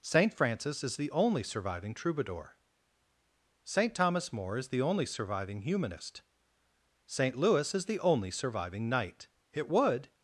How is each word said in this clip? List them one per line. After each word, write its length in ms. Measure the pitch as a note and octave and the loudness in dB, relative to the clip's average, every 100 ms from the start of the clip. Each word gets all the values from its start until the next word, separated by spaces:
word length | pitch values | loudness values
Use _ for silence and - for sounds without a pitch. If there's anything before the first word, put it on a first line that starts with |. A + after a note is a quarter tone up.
Saint 300 | - D#3 G#3 | 4 4 4
Francis 500 | - B2+ A2+ D3 D3 | 4 0 2 -4 -4
is 140 | C3+ - | -6 -4
the 140 | D3 | -2
only 340 | D3+ E3+ C3+ | 2 2 2
surviving 500 | G2 A2+ F#2+ F2 G2+ | -2 -4 -4 -4 -6
troubadour. 640 | A2+ E3+ D3+ G#2 F2 - _ _ _ _ _ _ _ _ _ _ _ | -2 -2 -2 -4 -6 -10 _ _ _ _ _ _ _ _ _ _ _
Saint 300 | - - A3+ | -2 2 2
Thomas 380 | - F3+ F3 - | 2 2 2 -2
More 240 | A2+ F#2 A2+ | -6 -4 -4
is 140 | C3 | -2
the 100 | B2+ | 0
only 240 | C#3+ G3+ | 2 0
surviving 560 | B2 - G2+ G2 G2 G#2 | -2 -4 -4 -4 -4 -6
Humanist. 640 | A2+ G3 B2 D#2+ - - _ _ _ _ _ _ _ _ _ | -2 -2 -2 -6 -14 -16 _ _ _ _ _ _ _ _ _
Saint 300 | - C3 B2+ | 0 0 2
Louis 380 | F#3 D#3+ D3 | 4 4 2
is 100 | F#3+ | -4
the 160 | F3 G#3+ | -2 0
only 300 | F3+ C#3+ F#2+ | 4 2 0
surviving 580 | - C3 G#2+ F2 G2+ A2+ | -4 -4 -2 -4 -4 0
knight. 400 | B2+ F#2 _ - _ _ | 0 -2 _ -20 _ _
It 160 | D3+ D3 | -8 0
would 420 | E3 - B2+ - _ | 2 4 0 -4 _